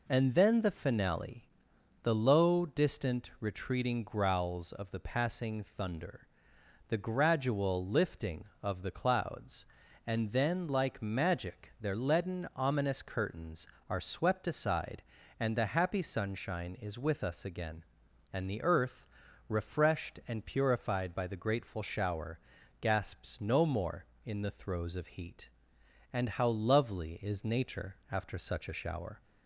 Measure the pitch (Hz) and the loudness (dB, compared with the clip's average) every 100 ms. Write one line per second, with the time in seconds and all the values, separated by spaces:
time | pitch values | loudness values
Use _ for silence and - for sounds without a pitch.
0 | - 131 135 123 208 233 214 - 139 113 | 2 4 6 6 6 6 2 0 0 2
1 | 95 80 98 120 _ _ _ _ _ _ | 2 0 -4 -12 _ _ _ _ _ _
2 | 117 110 117 151 170 175 170 147 147 - | 0 4 6 8 8 4 0 2 2 2
3 | 131 123 - - 107 - - 127 123 120 | -2 -2 -4 -6 -6 -4 -2 0 0 -2
4 | 104 107 98 92 90 87 85 - 101 95 | -2 2 4 4 0 -4 -8 -10 -8 -8
5 | - 120 120 - 117 110 101 - 95 82 | -4 -2 -2 -2 -4 -4 -8 -6 -4 -4
6 | 87 - - _ _ - - - - 110 | -8 -14 -20 _ _ -20 -20 -20 -6 -4
7 | 117 117 156 160 127 104 98 92 92 127 | -2 2 4 4 2 0 2 0 2 2
8 | 180 - 101 82 - _ 104 92 95 - | 2 -2 -6 -6 -12 _ -6 -4 -6 -2
9 | 127 120 - - 117 - - - - - | 0 2 0 -8 -12 -16 -16 -20 -20 -14
10 | - 113 110 120 147 185 170 135 135 - | -4 -2 0 0 0 0 0 0 0 -2
11 | 107 117 170 180 95 - - - 104 101 | -4 0 2 0 -4 -10 -20 -6 -4 -2
12 | 131 160 175 185 175 - 135 147 143 135 | 2 2 2 -6 -6 -2 0 2 0 -2
13 | - - 104 82 80 80 - - - 95 | -4 -2 -2 -4 -10 -10 -14 -18 -6 -4
14 | - - 170 185 180 - 104 85 - - | -4 0 0 0 -4 -2 0 0 -2 -12
15 | _ - - - 113 113 104 151 185 202 | _ -20 -20 -4 0 0 0 2 0 0
16 | 170 - 98 98 - 87 87 90 104 104 | -2 -2 -2 -4 -6 -4 -6 -8 -10 -2
17 | 143 143 92 - 101 87 82 82 - _ | -2 0 -2 -4 -8 -6 -8 -8 -16 _
18 | _ _ _ 95 95 104 170 165 123 - | _ _ _ -4 -4 0 2 4 2 -6
19 | - - - - - 107 - - 151 156 | -20 -20 -20 -20 -2 -2 0 4 4 4
20 | - - - 113 - 139 135 120 - 98 | -4 -12 -6 -6 -2 0 2 2 2 -2
21 | 92 85 92 92 107 117 - 113 104 - | -2 -4 -4 -2 0 0 -2 -8 -4 -2
22 | 92 82 80 85 - - - _ 110 107 | 0 0 -6 -12 -18 -20 -20 _ 2 2
23 | 95 - - - 104 135 165 120 87 - | 0 -10 -12 -6 2 4 4 2 0 -6
24 | - - 120 104 101 - - 87 85 90 | -14 -16 -8 -4 -4 -4 -4 -2 -2 -6
25 | 85 - 87 - - _ _ _ - - | -8 -10 -12 -12 -20 _ _ _ -20 -20
26 | - 123 120 - 120 113 110 139 131 95 | -6 -2 -2 2 2 2 6 4 4 -4
27 | 80 82 101 101 110 117 131 - 92 - | -4 -6 -4 -4 0 0 -2 -6 -8 -12
28 | _ 95 - 87 - 85 - 78 - 82 | _ -6 -4 -8 -4 -4 -4 -6 -6 -6
29 | 90 101 _ _ | -8 -12 _ _